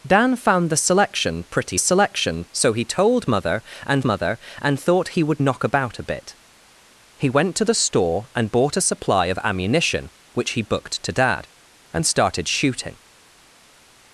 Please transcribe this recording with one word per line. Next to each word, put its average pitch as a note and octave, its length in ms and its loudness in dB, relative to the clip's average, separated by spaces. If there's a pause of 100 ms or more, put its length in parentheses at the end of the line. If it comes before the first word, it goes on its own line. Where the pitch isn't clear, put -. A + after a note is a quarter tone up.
Dan A#3+ 300 4
found F3+ 340 0
the D#3 80 2
selection F#2+ 720 0
pretty - 280 -2
selection F2 720 0
so B2 220 2
he A2+ 120 0
told A3+ 420 2
Mother G2 380 0 (200)
and C3+ 200 0
Mother G2+ 380 0 (200)
and C#3 200 0
thought F3+ 300 2
he E3+ 140 0
would D3+ 200 0
knock C3+ 240 0
about B2+ 340 -2
a E2+ 60 -12
bit. - 320 -10 (800)
He C#3+ 120 -2
went D3+ 280 2
to - 80 0
the A3 100 2
store G2 640 0
and A2+ 160 0
bought B2+ 240 2
a - 60 0
supply F#2+ 440 0
of F2+ 160 -2
ammunition, F#2+ 720 -2 (220)
which - 180 -2
he A#2 100 -2
booked - 400 -6
to - 100 -6
Dad, A2+ 360 0 (440)
and E2 140 -2
started F#2 420 0
shooting. - 500 -4 (1160)